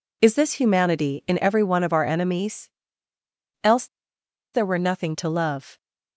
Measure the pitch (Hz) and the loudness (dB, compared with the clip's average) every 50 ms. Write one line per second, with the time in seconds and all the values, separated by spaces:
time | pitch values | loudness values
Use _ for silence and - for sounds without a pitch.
0 | _ _ _ _ - 226 - - 302 302 - - 262 220 196 185 180 175 170 156 | _ _ _ _ 4 4 4 4 -2 -2 0 0 0 2 2 2 2 0 0 0
1 | 156 143 139 - _ - 180 - - 196 196 220 214 185 180 180 175 165 170 156 | -2 -4 -4 -6 _ -4 -2 0 0 0 2 0 0 2 0 0 0 0 0 0
2 | 147 117 160 170 180 180 180 175 196 214 - - - _ _ _ _ _ _ _ | 0 0 -2 -2 -2 -2 -2 -4 -4 -6 -8 -12 -20 _ _ _ _ _ _ _
3 | _ _ _ _ _ _ _ _ _ _ _ _ - 214 226 254 - - _ _ | _ _ _ _ _ _ _ _ _ _ _ _ 2 2 2 2 0 -10 _ _
4 | _ _ _ _ _ _ _ _ _ _ _ - 214 190 185 175 180 185 185 - | _ _ _ _ _ _ _ _ _ _ _ -2 0 0 0 0 0 -2 -2 -2
5 | - 160 156 - - 160 160 170 165 156 143 139 - - - _ _ _ _ _ | -4 -6 -6 -4 -4 -4 -2 -2 -2 -2 -4 -6 -10 -16 -20 _ _ _ _ _
6 | _ _ _ | _ _ _